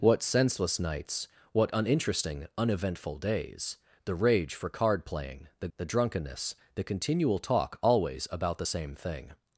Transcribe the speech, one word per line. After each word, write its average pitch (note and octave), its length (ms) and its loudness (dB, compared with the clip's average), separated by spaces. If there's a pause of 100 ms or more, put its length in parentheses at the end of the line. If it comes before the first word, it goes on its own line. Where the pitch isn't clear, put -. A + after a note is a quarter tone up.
What A2 220 6
senseless B2 560 2
nights, D#2 480 -4 (240)
what A2 200 4
uninteresting, G#2 760 0 (100)
uneventful F#2+ 640 -2
days! D#2+ 580 -4 (280)
The F#2+ 100 -2
rage F#2+ 400 2
for - 120 -6
card G#2 380 0
playing, C#2 420 -8 (120)
the F#2 180 -4
the F2+ 80 -4
drunkenness, F2+ 720 -2 (180)
the F#2+ 80 -2
continual A#2+ 560 0
talk G2+ 420 0
always F#2 480 2
about F2 280 -2
the F2 100 -4
same D2+ 300 -4
thing. C#2 380 -8 (240)